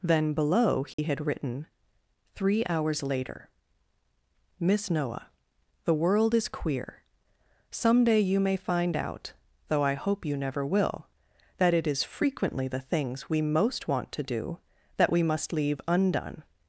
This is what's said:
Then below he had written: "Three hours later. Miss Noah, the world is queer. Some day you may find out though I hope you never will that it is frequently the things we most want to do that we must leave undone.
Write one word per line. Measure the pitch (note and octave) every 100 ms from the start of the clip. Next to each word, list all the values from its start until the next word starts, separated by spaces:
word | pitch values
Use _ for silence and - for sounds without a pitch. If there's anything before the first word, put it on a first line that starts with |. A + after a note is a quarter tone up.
Then | E3+ D#3+ D#3
below | D3+ D3 G3 A3 B2
he | C3+ -
had | D3+ C#3
written: | D3+ - C3 B2 D#3+ _ _ _ _ _ _
"Three | - G3 G#3+ -
hours | E3 D#3 D3+
later. | C#3 C3 B2+ - - _ _ _ _ _ _ _ _ _ _ _
Miss | F3 G#3 -
Noah, | D#3+ C3 - - _ _ _ _ _
the | -
world | D#3 E3+ G#3 A3
is | A3+ -
queer. | - E3 C3 - - _ _ _ _ _ _ _
Some | - A3+ A#3+
day | A#3 A3
you | F#3+ G3
may | F#3+ F#3+
find | - F3 F3
out | D3+ - - - - _ _ _
though | D3+
I | C#3+
hope | C#3 G3+ G3+
you | D#3
never | C#3 C3+ C#3
will | C#3 G3 F3 - - _ _ _ _ -
that | F3+
it | E3+
is | D#3+ C#3
frequently | - - C#4+ - F3+ - C3
the | C3+
things | - D#3+ C3 B2 -
we | D#3
most | D3+ D3+ A3+ - -
want | C3+ -
to | -
do | C#3 A#2 - E3+ _ _ _ -
that | F#3
we | E3+
must | E3 D#3 -
leave | D#3 D3 D3 -
undone. | F3 F#3+ E3 - D#3 - _